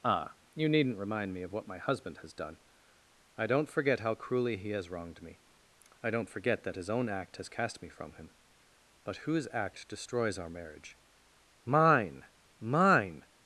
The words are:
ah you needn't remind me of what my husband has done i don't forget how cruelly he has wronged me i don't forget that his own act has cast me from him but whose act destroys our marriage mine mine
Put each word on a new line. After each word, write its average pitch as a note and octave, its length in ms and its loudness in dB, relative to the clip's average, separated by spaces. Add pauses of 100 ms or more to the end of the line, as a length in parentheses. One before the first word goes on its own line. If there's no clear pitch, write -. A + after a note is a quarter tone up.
ah F#2+ 300 2 (220)
you D#3 120 0
needn't D3 300 4
remind G2+ 360 -2
me F2+ 80 -6
of F2+ 100 -6
what G#2 160 -6
my F#2+ 100 -10
husband - 420 -4
has D#2 140 -16
done D#2 240 -10 (800)
i A2+ 100 -2
don't C#3 220 2
forget C3+ 300 2
how A2 160 0
cruelly B2 420 0
he G#2 140 -6
has G2 180 -4
wronged E2+ 320 -10
me E2 180 -16 (640)
i A#2+ 80 0
don't A2 200 -2
forget G#2+ 340 0
that F#2 120 -4
his F#2 140 -6
own A#2+ 200 0
act F#2+ 280 -6
has - 120 -8
cast - 320 -4
me E2 80 -14
from D2+ 240 -12
him D#2+ 180 -16 (720)
but G2+ 140 -6
whose D3+ 340 -2
act G#2 360 -4
destroys G#2+ 500 -2
our E2+ 120 -8
marriage E2 480 -12 (680)
mine B2+ 600 6 (340)
mine A#2+ 680 4 (200)